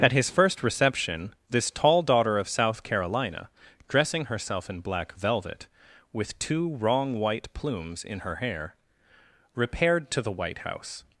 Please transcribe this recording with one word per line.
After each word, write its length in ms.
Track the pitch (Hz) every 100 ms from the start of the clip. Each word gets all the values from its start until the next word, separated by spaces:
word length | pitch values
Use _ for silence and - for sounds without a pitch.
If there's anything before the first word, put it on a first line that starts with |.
At 120 | 127
his 180 | 135 -
first 320 | - 185 -
reception, 720 | 120 - 139 - - 82 87 - _
this 180 | 120 -
tall 320 | - 147 170
daughter 380 | 147 123 113 104
of 100 | 95
South 320 | - 113 113
Carolina, 680 | - 107 87 117 120 - - _ - _ -
dressing 380 | 135 151 165
herself 420 | 135 110 - 95 -
in 120 | 92
black 340 | 92 90 82
velvet, 540 | - 101 117 - - - _ - - _
with 280 | 110 104 -
two 360 | - 156 170
wrong 440 | 139 107 131 139 113
white 340 | 107 110 -
plumes 500 | - 147 104 82 85
in 180 | - 98
her 160 | 92 80
hair, 380 | 123 82 78 _ _ _ _ _ _ _ _
repaired 560 | - 120 - 170 170 147
to 140 | -
the 80 | 110
White 280 | 90 85 -
House. 440 | - - - - - _